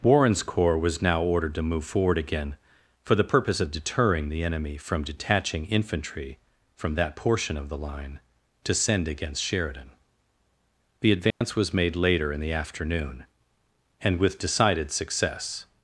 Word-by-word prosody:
Warren's 120 -6 +7
corps 85 -2 +2
was 85 0 -1
now 85 -3 +3
ordered 85 -3 +1
to - - -2
move 80 -1 -2
forward 90 +1 +2
again 75 -2 -4 0.5
for - - +3
the - - +5
purpose - - +2
of - - -1
deterring 80 - +1
the 80 +2 -4
enemy 80 -3 -3
from 75 +1 -3
detaching 80 +1 -1
infantry 105 -10 -3 0.4
from 75 - -4
that 75 -3 -1
portion 115 -9 0
of 70 0 -9
the 75 - -7
line 70 -1 -10 0.4
to - - +1
send 90 -8 +2
against 70 -2 -4
Sheridan. - - -3 1.1
The 110 - +6
advance 110 +5 +1
was 100 -5 +1
made 85 -2 +1
later 85 -4 +3
in 75 - -6
the 80 +1 -3
afternoon, 75 -4 -4 0.7
and 90 -2 +1
with 95 -1 +2
decided - - +2
success. - - -2
80 Hz, 155 wpm, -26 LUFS, 75-90 Hz, 1.1 s, Warren's